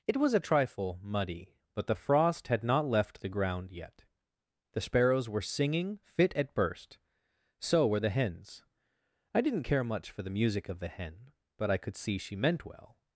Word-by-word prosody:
It - - +2
was 290 -2 +3
a 210 - +6
trifle 100 - +1
muddy, 95 -3 -5 0.2
but - - -5
the - - +2
frost 160 +4 +3
had 120 -2 +1
not 135 +5 +3
left 110 -4 +1
the 95 - -5
ground 95 -1 -2
yet, 85 -4 -15 0.7
the - - -2
sparrows 125 0 +3
were 105 -1 -2
singing 165 - -1
fit 175 -2 +2
at 145 -1 -1
burst, - - -2 0.6
so 165 -2 +4
were 105 -1 +2
the 110 +1 +1
hens. 115 -7 -3 0.7
I - - +6
didn't 230 - 0
care 135 +1 +2
much 110 -3 -5
for 105 - -9
the 95 - -8
music 105 0 0
of 90 -2 -7
the 85 - -5
hen, 90 - -12 0.3
but 105 - -2
I 95 - +3
could 95 - -9
see 105 -3 -3
she 100 +1 -8
meant 155 - +1
well. - - -18
110 Hz, 190 wpm, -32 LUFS, 95-145 Hz, 0.7 s, a